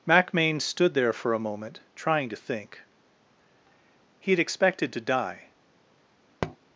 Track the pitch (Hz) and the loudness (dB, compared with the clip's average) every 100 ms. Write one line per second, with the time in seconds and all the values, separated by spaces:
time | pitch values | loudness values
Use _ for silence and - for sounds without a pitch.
0 | - 170 180 170 160 156 - - 180 135 | 6 4 4 0 2 0 -4 2 2 4
1 | 120 107 120 113 110 104 107 - _ - | 2 0 0 0 -2 -8 -12 -16 _ -6
2 | 170 156 127 104 - 113 104 - - _ | -2 -2 -2 -10 -8 -8 -8 -20 -20 _
3 | _ _ _ _ _ _ _ _ _ _ | _ _ _ _ _ _ _ _ _ _
4 | _ _ - 180 160 - 190 180 139 120 | _ _ 0 2 0 2 0 2 -4 -4
5 | 113 131 101 90 - _ _ _ _ _ | -2 -2 -2 -10 -20 _ _ _ _ _
6 | _ _ _ _ - - _ | _ _ _ _ -8 -8 _